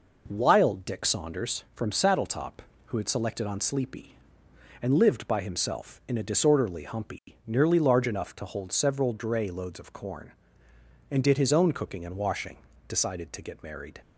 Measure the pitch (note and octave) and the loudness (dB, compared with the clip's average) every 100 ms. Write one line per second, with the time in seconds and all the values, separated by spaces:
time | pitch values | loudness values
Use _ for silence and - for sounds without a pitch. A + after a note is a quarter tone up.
0 | _ _ - G2+ C3 G3+ D3 F#2+ F#2+ G2 | _ _ -10 2 6 8 6 2 -6 -4
1 | - G#2 E2 F2 A#2 - - - A2 - | -2 -2 -6 -6 -6 -8 -12 -4 -2 2
2 | G3 F#3+ G#2 - - - - _ - A2+ | 2 2 0 -4 -8 -10 -20 _ -6 -4
3 | G#2 A#2+ A2+ - G#2 G2+ - C#3 C3 - | -2 -2 -2 -2 -4 -4 -2 -2 -4 -8
4 | - - - _ _ - - - B2 D3 | -16 -20 -20 _ _ -20 -20 -4 2 6
5 | A3 B2 - G#2+ F#2+ E2+ - A1+ - - | 4 2 -2 -2 -2 -4 -4 -6 -10 -20
6 | - A#2 G#2 G2+ D3+ D3 A2 E2+ D2+ A2+ | -6 -4 -2 2 4 4 2 -4 -8 -8
7 | G#2+ - - - - A#2 D#3+ F3 D3 B2 | -8 -14 -16 -18 -2 2 4 4 6 4
8 | B2 G2+ F2 - F#2+ G#2 F#2 - C#3+ C3+ | 2 -4 -6 -10 -8 -8 -4 0 0 2
9 | C3 G#2+ A2+ A2+ G#2 F2+ F#2 F2 - - | -2 -2 -2 -2 -2 -4 -8 -10 -16 -12
10 | G2+ D2+ D2 - _ _ - - - - | -10 -10 -14 -20 _ _ -20 -20 -20 -20
11 | _ C3+ C#3 C#3 C3 D3+ F3+ - F2+ F2 | _ 2 4 4 4 4 4 2 -6 -6
12 | F2 F#2+ G2+ F2+ - - - - - F#2 | -8 -2 -2 -2 -8 -14 -20 -20 -6 -2
13 | G#2 F2+ E2 - E2+ - D#2+ D2 C#2+ - | -2 -4 -10 -10 -12 -12 -12 -10 -12 -16
14 | _ | _